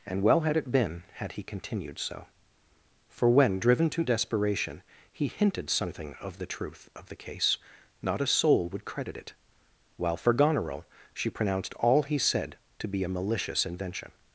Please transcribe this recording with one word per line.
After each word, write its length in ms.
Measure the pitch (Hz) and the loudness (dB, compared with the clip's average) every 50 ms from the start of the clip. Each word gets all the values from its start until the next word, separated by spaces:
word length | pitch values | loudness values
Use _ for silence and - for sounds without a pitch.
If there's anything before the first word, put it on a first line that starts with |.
| _ | _
And 160 | - - 98 98 | -4 -2 2 4
well 160 | 107 131 165 | 6 4 4
had 180 | 156 156 151 | 4 2 0
it 160 | 160 - 127 | 0 0 2
been 300 | 123 131 113 78 82 87 - - - | 2 2 2 2 -2 -8 -10 -14 -8
had 160 | - 107 98 | -8 -6 -6
he 100 | - - | -6 -8
continued 560 | - - - 95 - - 117 104 82 71 71 - | -8 -6 -8 -8 -6 -4 -6 -4 -4 -6 -8 -8
so; 280 | - - - - - - _ _ _ _ _ _ _ _ _ _ _ _ _ _ _ _ | -8 -8 -8 -10 -12 -16 _ _ _ _ _ _ _ _ _ _ _ _ _ _ _ _
for 180 | - - 123 120 | -2 2 4 6
when, 300 | 120 135 139 110 95 95 | 6 6 6 4 2 2
driven 320 | 98 120 123 120 165 156 | 4 4 4 6 4 0
to 120 | - - | 0 -2
desperation, 800 | 165 123 120 104 - - - 104 104 104 101 - - - 71 - - _ - - - _ | 0 0 0 0 0 -2 0 0 2 0 0 -2 -4 -6 -8 -14 -16 _ -20 -20 -20 _
he 160 | _ - 147 117 | _ -4 -4 -4
hinted 400 | - - 208 208 - - 76 - | 0 2 2 2 2 0 -4 -2
something 460 | - - 104 90 82 - 80 73 69 - | -2 -2 -2 -2 -4 -6 -8 -8 -8 -8
of 160 | - 101 90 95 | -8 -8 -6 -6
the 80 | 92 | -8
truth 420 | - - - 92 80 80 - - - _ | -8 -6 -6 -6 -6 -6 -12 -20 -18 _
of 120 | - - - | -18 -12 -12
the 60 | 101 | -14
case, 420 | - - - 80 87 - - - - - - - - - _ _ _ | -12 -10 -12 -6 -2 0 0 0 -2 -6 -20 -20 -20 -20 _ _ _
not 220 | - 98 92 - | -2 -2 0 0
a 40 | 139 | 0
soul 420 | - - - - 156 143 104 87 87 | 0 0 2 4 4 4 4 4 -2
would 160 | 90 95 - | -6 -8 -8
credit 300 | - - - 135 - - | -8 -8 -6 -8 -8 -8
it; 180 | - - - - _ _ _ _ _ _ _ _ _ _ _ _ - | -10 -12 -14 -20 _ _ _ _ _ _ _ _ _ _ _ _ -2
while 180 | 87 85 85 | -2 -2 -2
for 160 | 87 - 120 | 2 2 2
Goneril, 540 | 120 117 143 156 160 123 85 78 69 78 - _ - - - - | 4 6 4 4 4 0 -2 -2 -6 -8 -10 _ -20 -20 -20 -16
she 160 | _ - - 117 | _ -6 -6 -4
pronounced 460 | - - 107 98 95 95 92 - - | -2 0 0 2 2 0 -2 -4 -4
all 280 | - - 120 127 151 147 | 0 2 4 4 4 2
he 120 | - 151 | 0 -2
said 400 | 139 - - - 110 78 73 - _ _ _ _ _ | 0 0 0 0 0 -4 -4 -10 _ _ _ _ _
to 100 | - 101 | -6 -2
be 160 | 95 95 92 | 0 0 0
a 40 | 87 | 0
malicious 580 | 92 90 92 101 113 101 - - - - - | 0 0 0 0 0 -2 -2 -4 -2 -2 -2
invention. 440 | 87 87 87 95 90 90 - - - _ _ _ _ | -2 -4 -4 -4 -6 -6 -8 -12 -12 _ _ _ _